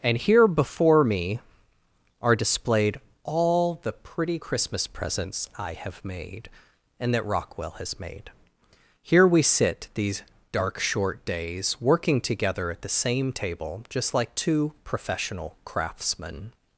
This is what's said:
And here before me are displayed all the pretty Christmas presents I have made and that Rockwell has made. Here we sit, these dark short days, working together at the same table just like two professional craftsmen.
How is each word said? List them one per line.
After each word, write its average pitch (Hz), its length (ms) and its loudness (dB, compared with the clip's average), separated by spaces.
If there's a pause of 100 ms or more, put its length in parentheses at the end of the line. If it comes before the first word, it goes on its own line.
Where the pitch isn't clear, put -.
And 117 140 2
here 226 300 6
before 156 560 4
me 101 360 0 (800)
are 117 140 4
displayed 107 640 2 (240)
all 170 600 0
the - 80 -2
pretty 165 480 -4
Christmas - 500 -4
presents - 720 -6
I 87 160 -6
have - 320 -10
made 92 440 -10 (500)
and 123 140 0
that 113 120 0
Rockwell 85 540 -4
has - 200 -8
made. 82 320 -12 (680)
Here 180 260 6
we 170 160 6
sit, - 520 2
these 101 280 -2 (280)
dark 95 280 -2
short 95 460 -2
days, 87 560 -4
working 143 400 2
together 95 500 -2
at 85 100 -10
the 98 80 -8
same 127 440 0
table 85 560 -8
just - 260 -4
like 123 200 -2
two 151 380 0 (120)
professional - 800 -6
craftsmen. 82 880 -6 (260)